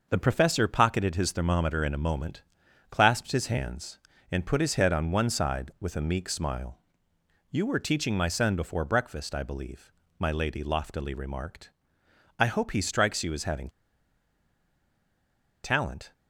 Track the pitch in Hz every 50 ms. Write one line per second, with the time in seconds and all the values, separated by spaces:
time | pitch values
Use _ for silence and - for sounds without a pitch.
0 | _ _ - 95 - 135 - - 160 170 - - 113 104 - - 117 113 - 117
1 | 98 95 82 98 92 82 - 90 85 87 87 85 82 80 78 78 78 73 71 71
2 | 76 82 80 65 73 78 71 - _ _ _ _ _ _ _ _ _ _ - -
3 | 107 110 104 - - - - 127 - - - 67 65 60 62 67 - - - _
4 | _ _ _ _ _ _ 90 90 87 - 143 139 165 151 - - 98 92 87 78
5 | 80 82 87 104 117 117 - - 82 69 65 65 65 67 - _ 104 87 - 85
6 | 76 80 90 92 90 - - - 82 71 65 62 65 64 - _ _ _ _ _
7 | _ _ _ _ _ _ _ _ _ _ - 139 202 262 262 147 - - 156 147
8 | - - 107 95 87 85 - - 120 110 98 85 82 - - 85 78 73 110 123
9 | 123 - - 78 - - - 71 69 69 71 67 67 - 67 - - _ _ _
10 | _ _ _ _ - 78 78 78 80 76 69 73 73 73 78 78 73 - - 80
11 | 69 71 67 67 67 67 69 65 65 82 - - - - _ _ _ _ _ _
12 | _ _ _ _ _ _ _ - 120 117 - 208 240 - - 110 - - - -
13 | 107 107 - - - 85 78 73 - - 78 67 67 67 _ _ _ _ _ _
14 | _ _ _ _ _ _ _ _ _ _ _ _ _ _ _ _ _ _ _ _
15 | _ _ _ _ _ _ _ _ _ _ _ _ - - 127 147 131 71 64 -
16 | - - _ _ _